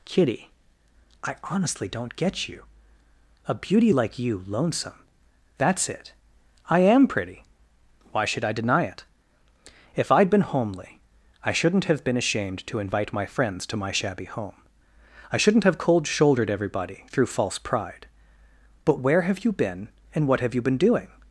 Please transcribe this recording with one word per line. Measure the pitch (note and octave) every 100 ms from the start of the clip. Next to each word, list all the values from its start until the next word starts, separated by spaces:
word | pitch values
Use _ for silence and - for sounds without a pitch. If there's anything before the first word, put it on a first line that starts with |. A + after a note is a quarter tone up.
"Kitty, | - - D3+ G#2 - _ _ _ _ _ _ _
I | C#3+ -
honestly | - F#3 E3+ - G2
don't | A2+ A#2+
get | - D#3+ - -
you. | - - _ _ _ _ _ _ _ -
A |
beauty | A#2+ - G3+ A#3
like | C#3 A2 -
you, | A#2+ G2 F#2
lonesome!" | G#2+ E3 - F2+ - _ _ _ _ _ -
"That's | C#3 F#3 -
it. | - - _ _ _ _ _ -
I | E3+
am | F#3 B3+ C4+
pretty. | - F2 F2+ _ _ _ _ _ _ _
Why | G#2+
should | G#2 -
I | A2+
deny | A2+ A2+ D3
it? | A#2 - - _ _ _ _ _ - - _ -
If | B2
I'd | D3 G3
been | G#3 -
homely | C#3 G#2+ F2+ - - _ _ _ _
I | A2+
shouldn't | - E3 F#3+
have | - D3
been | C3
ashamed | B2 - A2+ G2 F#2 -
to | A#2
invite | G2 G#2 G#2+
my | G#2+
friends | G2 - A#2 F2+ -
to | A2
my | G2
shabby | - G#2 F#2
home. | F#2 - G2 _ _ _ _ _ - - -
I | A#2+
shouldn't | - A3
have | F#3+ D#3+
cold | - E3+ D3+
shouldered | - D3 B2+ G#2+
everybody | G2+ G2+ G2 F2+ G2 -
through | -
false | A#2+ - G2 -
pride. | - A#2 F2+ - - _ _ _ - _ _ _
But | - C#3+
where | C3 E3+
have | F3 F#3+
you | A#3
been, | G3+ G#2 F2+ G#2+ _ -
and | D#3+ C#3+
what | B2+
have | A#2+
you | B2
been | A#2+ C3
doing?" | G3 G3 - - -